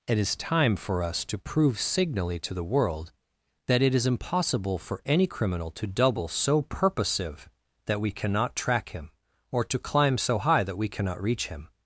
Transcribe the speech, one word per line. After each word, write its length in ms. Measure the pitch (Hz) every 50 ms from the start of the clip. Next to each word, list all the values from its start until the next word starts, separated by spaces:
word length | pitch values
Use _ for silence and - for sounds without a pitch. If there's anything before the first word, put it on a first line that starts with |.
| _
It 100 | - 117
is 180 | 107 101 - -
time 420 | - - - 165 165 151 120 104
for 260 | - - - 95 90 87
us 200 | 85 82 - -
to 120 | - -
prove 420 | 104 _ - - 156 156 139 117 -
signally 600 | - - - 185 185 170 131 98 90 87 87 85
to 140 | - - 95
the 100 | 90 85
world 480 | 87 117 143 123 90 78 78 85 80 _ _ _ _ _ _ _ _ _ _ _
that 160 | - 123 123 135
it 100 | 135 127
is 140 | 127 113
impossible 720 | 131 123 110 - - - 180 175 - - 107 92 98 95 87
for 220 | - - 101 - _
any 220 | 135 143 175 190
criminal 420 | 180 - - 117 95 90 85 85 82
to 140 | - - 110
double 420 | 104 95 127 127 131 113 117 107
so 360 | 82 - - - - 147 156 143
purposive 880 | _ - - 190 190 - - 98 - - - 92 80 73 - - - _ _ _ _ _ _ _
that 160 | - 107 104
we 100 | 107 107
cannot 440 | - - - 104 98 104 117 127 -
track 340 | - - - 123 113 - -
him, 220 | - 85 76 78 _ _ _ _ _ _ _ _
or 120 | - 123 117
to 120 | - -
climb 400 | 131 - - - 147 147 139 131
so 220 | 120 - - 120 101
high 240 | 101 151 165 131 98
that 140 | 92 90
we 120 | 95 107 104
cannot 320 | - - 101 92 87 90
reach 260 | 95 107 123 - -
him. 220 | - 82 76 78 - _ _ _